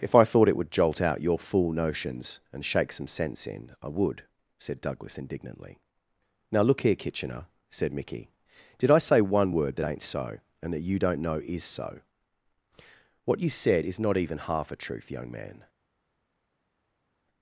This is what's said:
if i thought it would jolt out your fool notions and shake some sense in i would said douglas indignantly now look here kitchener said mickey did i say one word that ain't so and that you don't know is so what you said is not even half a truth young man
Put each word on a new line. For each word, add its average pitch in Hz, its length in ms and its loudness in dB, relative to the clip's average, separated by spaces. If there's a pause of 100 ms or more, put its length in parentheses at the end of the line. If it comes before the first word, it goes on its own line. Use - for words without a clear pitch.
if - 140 0
i 120 80 12
thought 110 260 6
it 82 80 2
would 82 140 -4
jolt 80 280 2
out 85 220 0
your 85 160 2
fool 87 340 0
notions 76 680 -4 (120)
and 71 140 -10
shake - 260 0
some 71 160 -8
sense 73 380 -4
in 55 380 -12
i - 40 -8
would 78 360 -2 (340)
said - 240 -10
douglas 65 380 -8
indignantly 57 580 -12 (760)
now 107 120 4
look 127 180 4
here 107 140 4
kitchener 65 500 -8 (240)
said 76 240 -4
mickey 67 380 -8 (480)
did 131 100 2
i 147 80 10
say 143 240 6
one 98 300 4
word 73 260 0
that 76 100 -2
ain't 76 200 -4
so 60 380 -6 (200)
and 85 100 -6
that 80 140 -4
you 95 140 0
don't 87 240 0
know 80 160 -2
is 82 260 -6
so - 360 -6 (1200)
what 120 140 0
you 165 100 -2
said 85 380 2
is 92 120 -6
not 104 200 0
even 82 180 -4
half 78 340 -4
a 69 60 -10
truth - 340 -10
young 62 220 -10
man 52 320 -14 (1800)